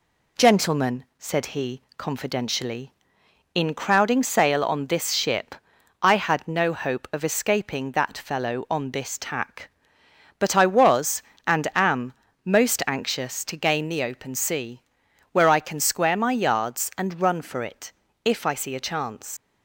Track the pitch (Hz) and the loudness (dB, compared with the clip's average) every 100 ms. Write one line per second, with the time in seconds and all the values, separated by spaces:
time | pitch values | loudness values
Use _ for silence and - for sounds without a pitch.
0 | _ _ _ - 240 202 - 147 131 123 | _ _ _ 6 6 8 2 2 0 -2
1 | - _ - 147 - 147 127 127 _ - | -10 _ -4 -4 -2 -6 -6 -8 _ -12
2 | - 135 139 131 120 - 123 117 131 _ | -8 -6 -4 -4 -4 -4 -6 -8 -12 _
3 | _ _ _ _ _ 175 160 151 - 196 | _ _ _ _ _ -2 -2 -4 2 4
4 | 208 247 254 - 151 143 143 147 139 170 | 6 2 2 2 4 2 0 -2 -2 -2
5 | - - - 113 - - _ _ _ _ | -2 -2 -2 -4 -6 -18 _ _ _ _
6 | 185 208 - 151 - 165 170 160 143 127 | 2 2 2 -2 -2 -2 0 -2 -4 -4
7 | - 151 156 - - 208 - 139 135 139 | -6 -4 -4 -2 0 0 -2 -8 -2 -2
8 | 143 - - 135 123 123 - 156 135 135 | -2 -6 -6 -4 -2 -4 -4 -4 -4 -6
9 | 131 - - 131 - - - _ _ _ | -8 -10 -6 -6 -6 -10 -20 _ _ _
10 | _ _ - _ 202 196 185 202 247 123 | _ _ -20 _ 2 4 6 8 6 6
11 | 151 - _ _ - 160 147 - 190 135 | 0 -6 _ _ 0 0 0 0 2 0
12 | 123 _ _ _ 185 202 240 - - 135 | -4 _ _ _ 2 4 4 0 -4 -4
13 | - - 127 - - 160 165 151 156 165 | -4 -6 -6 -8 -10 -2 0 0 -2 -4
14 | 123 131 135 131 - 160 117 123 _ _ | -4 -6 -10 -6 -4 -4 -6 -14 _ _
15 | _ _ _ 185 160 156 - 151 - - | _ _ _ 4 6 4 2 -2 -2 0
16 | 165 185 233 254 160 110 113 123 - - | 0 2 0 0 2 2 -2 -4 -8 -4
17 | 190 170 185 175 - 127 117 - - _ | -6 0 0 0 -6 -8 -8 -10 -20 _
18 | _ _ 233 226 160 139 - 131 - 165 | _ _ -2 0 -2 -4 -6 -6 -6 -6
19 | 127 104 - - _ _ | -6 -10 -14 -14 _ _